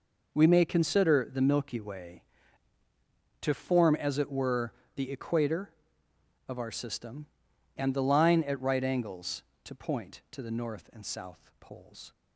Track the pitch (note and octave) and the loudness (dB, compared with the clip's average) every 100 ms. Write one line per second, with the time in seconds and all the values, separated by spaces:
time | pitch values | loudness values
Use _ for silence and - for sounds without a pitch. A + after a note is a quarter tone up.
0 | _ _ _ D3 D#3+ F3 E3+ F3 D#3+ G3+ | _ _ _ 4 6 6 4 2 2 2
1 | F3 C#3+ A2+ C3 C3+ C#3+ C#3 A#2 G#2 F#2+ | 4 2 2 0 2 2 0 -8 -8 -10
2 | F2 F2 _ _ _ _ _ _ _ _ | -12 -16 _ _ _ _ _ _ _ _
3 | _ _ _ _ - C#3 - F3 E3 D3 | _ _ _ _ -4 -4 2 4 6 4
4 | D3 C#3 C#3 C3+ C3 B2 A#2+ _ _ - | 0 -2 -2 -2 0 -2 -4 _ _ -8
5 | C3 C3+ - E3 C#3+ E3 G3 _ _ _ | -6 -8 -2 0 2 -2 -6 _ _ _
6 | _ _ _ _ - B2 A2+ - A#2 - | _ _ _ _ -10 -8 -8 -8 -10 -10
7 | A#2 C3+ D3 _ _ _ _ - C3+ C3+ | -10 -14 -16 _ _ _ _ -4 -2 0
8 | C3+ C#3+ E3+ E3 C#3+ C3+ C3 C3+ C3 C3 | 4 6 6 4 2 -2 0 0 0 -2
9 | A2 F2+ F2 - _ _ - C3 - C3 | -4 -8 -10 -12 _ _ -18 -10 -6 -6
10 | F2+ - _ - A#2 A2+ A#2+ G#2+ - A2 | -6 -18 _ -12 -6 -6 -6 -8 -14 -16
11 | G2+ A2 F#2 F2 _ _ - G2+ F#2 G2+ | -12 -10 -12 -16 _ _ -20 -20 -18 -20
12 | - _ _ | -20 _ _